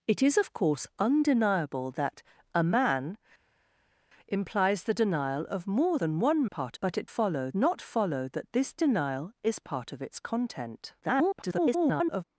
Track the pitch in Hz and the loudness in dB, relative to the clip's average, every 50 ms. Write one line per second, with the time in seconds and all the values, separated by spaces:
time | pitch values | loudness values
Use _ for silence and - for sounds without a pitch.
0 | _ - 208 - 269 277 285 415 392 - _ - 202 156 147 - - - _ - | _ 0 2 4 4 4 4 4 0 0 _ 0 2 2 2 0 -4 -14 _ -2
1 | 196 233 285 302 294 302 269 233 226 208 196 180 151 139 - 131 127 131 131 - | 2 4 4 4 4 4 4 4 4 4 2 2 0 -2 -4 -4 -4 -4 -2 -2
2 | 143 131 _ - _ - _ _ _ _ - 175 170 165 196 247 269 208 170 165 | -2 -2 _ -8 _ -20 _ _ _ _ 0 2 2 4 2 2 2 2 0 0
3 | - 156 202 _ _ _ - _ _ _ _ _ _ _ _ _ _ _ _ _ | -2 -6 -8 _ _ _ -20 _ _ _ _ _ _ _ _ _ _ _ _ _
4 | _ _ - - _ - 202 196 196 - - 208 185 190 208 190 - - 214 - | _ _ -20 -20 _ -6 -4 -4 -4 -2 0 2 2 2 2 0 -2 -2 0 2
5 | 226 202 175 151 139 135 135 143 - - - 180 170 202 196 240 320 370 349 277 | 2 2 2 0 0 -2 -2 -4 -4 -4 -6 -6 -4 -2 0 0 2 2 0 0
6 | 170 160 156 160 214 285 320 311 269 202 - - 135 127 - - - 185 - 208 | 0 0 0 0 0 2 2 2 0 -2 -2 -6 -8 -8 -6 -4 -4 -4 -2 -4
7 | - - - - 220 196 165 139 131 131 135 190 233 330 370 - - - - 233 | -8 -6 -4 -2 -2 0 0 -2 -4 -2 -2 0 0 0 0 -4 -10 -6 -2 -2
8 | 208 180 147 131 131 135 - - - _ - 247 269 - - - 330 294 233 175 | -2 0 -2 -4 -4 -6 -6 -8 -10 _ -2 -2 -2 -2 -2 0 0 2 2 2
9 | 143 139 135 131 151 196 _ _ - 220 220 - _ - 156 131 117 - - 123 | 0 0 -2 -4 -6 -10 _ _ -4 -4 -4 -4 _ -6 -6 -6 -6 -8 -10 -10
10 | 135 - - - - - 226 233 247 233 - - 123 117 110 - - - _ _ | -10 -10 -10 -12 -8 -4 -2 -2 -2 -4 -4 -8 -8 -8 -10 -14 -16 -20 _ _
11 | _ 156 233 269 311 381 392 - - 185 - - 339 269 240 349 339 277 151 143 | _ 0 0 2 2 0 -2 -4 -6 -4 0 2 2 2 2 2 2 2 2 2
12 | 349 330 - 190 170 _ _ | 0 -2 -2 -4 -6 _ _